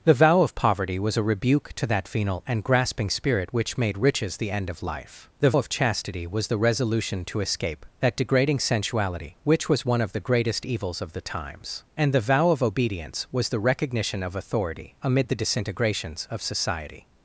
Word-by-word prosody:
The 160 -2 +8
vow 160 +6 +8
of 160 - +2
poverty 95 -3 +1
was 105 +2 -1
a 115 - +2
rebuke 110 +7 +1
to 140 - -3
that 110 -6 -1
venal 100 -5 -2
and 115 -5 -1
grasping 125 -5 +2
spirit 120 -8 0
which 115 -2 -1
made 105 -6 0
riches 120 -8 +2
the 110 - -3
end 100 -1 -3
of 85 -2 -8
life; - - -9
the - - +6
of - - +1
chastity 90 -4 -1
was 105 +4 -3
the 115 - 0
resolution 115 -4 +1
to 105 - -4
escape 95 - -3
that - - +2
degrading 135 +2 +3
sensuality 100 - -1
which 160 +2 +3
was 135 -3 +2
one 120 -2 +2
of 105 -4 -2
the - - -5
greatest 120 -3 +1
evils 110 -8 -4
of - - -7
the - - -7
times; - - -8
and 145 -3 +1
the 135 -6 +4
vow 145 +8 +5
of 145 - 0
obedience 110 - -1
was 125 -3 0
the 120 - -1
recognition 120 -6 0
of 90 - -6
authority - - -4
amid 135 -1 +2
the - - -1
disintegrations 105 -6 -1
of - - -7
society. - - -3
115 Hz, 195 wpm, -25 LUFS, 100-130 Hz, -, The